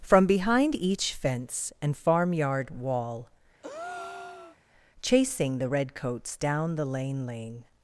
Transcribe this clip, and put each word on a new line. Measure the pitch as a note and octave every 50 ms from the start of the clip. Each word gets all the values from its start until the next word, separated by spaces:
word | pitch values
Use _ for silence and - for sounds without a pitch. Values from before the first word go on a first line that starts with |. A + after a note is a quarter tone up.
From | - - G#3 F#3+ F#3+
behind | F3+ G3 F#3+ F3+ A3+ A#3 B3+ C#4+ D#4 D4
each | - F3+ F#3 G3 - - - -
fence | - - C3+ B2+ A#2+ B2+ - - - - - - _
and | - D3 C#3+
farmyard | - - E3 E3 E3+ F3 F3+ F3 D#3+ D3 C#3 C3+ C3+ C3 -
wall; | A#2 B2 B2 C3 B2+ B2 A#2 A#2 A#2 A#2+ A#2+ _ _ _ _ _ _ _ - - C#5+ D#5+ E5+ F5+ F5+ F5 F5 F5 F5+ F5 F5 F5 F5 E5+ E5+ E4+ D#4 _ _ _ _ _ _ _ _ -
Chasing | - - B3 C4 C4 C4 - - D#3 C3+ C3 B2+
the | C3
redcoats | B2 C#3 C#3+ C#3 B2+ _ - - B2+ B2 A2+ - - -
down | - D3+ D3 D3 D3+ D#3+ E3 E3
the | D#3 D3+
lane | C3+ C3 C3 C3 C3+ C3+ C3+ C3
lane. | B2 A#2+ A2+ A2+ A2+ A#2 A#2+ A#2 _ _ _